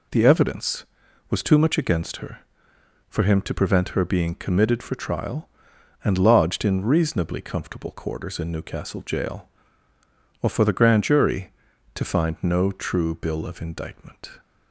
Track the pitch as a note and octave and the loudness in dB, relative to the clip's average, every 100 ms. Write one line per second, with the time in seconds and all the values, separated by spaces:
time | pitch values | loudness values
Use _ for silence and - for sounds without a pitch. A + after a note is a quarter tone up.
0 | _ A#2+ A#2 E3 - - - - - _ | _ 4 6 6 2 -2 -8 -10 -14 _
1 | _ _ _ - - D3+ D#3 - C3 - | _ _ _ -4 2 4 4 -2 0 -2
2 | D#3+ - - - _ _ _ _ _ _ | -2 -10 -14 -14 _ _ _ _ _ _
3 | _ - G2+ G2 - - F#2 F#2 F#2 - | _ -2 2 2 0 -2 2 2 2 -2
4 | F2 F#2 E2+ E2+ - F#2 A2 A#2+ - B2+ | 0 0 0 -4 -2 2 2 0 -4 -8
5 | - E2 D#2+ C3+ - _ _ _ _ _ | -4 -6 -4 -8 -10 _ _ _ _ _
6 | G#2+ F#2 G2+ A#2 E2 - G#2+ F#2+ G2+ D#3 | 0 4 6 6 4 0 0 0 2 0
7 | D#3 - E2 - - F2 - - - - | 0 -2 -4 -6 -6 -8 -6 -10 -10 -8
8 | - A1+ F#2 - E2 E2 - - E2+ G2 | -8 -6 -8 -6 -4 -6 -6 -8 -8 -10
9 | - D2+ - G2+ - _ _ _ _ _ | -6 -4 -4 -8 -14 _ _ _ _ _
10 | _ _ _ _ A2+ - G#2+ F#2+ A#2 A2 | _ _ _ _ -4 2 0 4 4 4
11 | - D3 F#2+ B1 F#2+ _ _ _ _ - | 4 2 2 0 -8 _ _ _ _ -8
12 | - F2+ E2 D#2 F2 F2 G2 F#2+ - F#2 | -2 0 0 0 0 2 0 -2 -4 -2
13 | E2 E2 E2+ D#2+ E2 E2 E2 E2 - - | -2 -2 -4 -4 -6 -8 -10 -8 -10 -12
14 | - - - - _ _ _ | -20 -20 -20 -20 _ _ _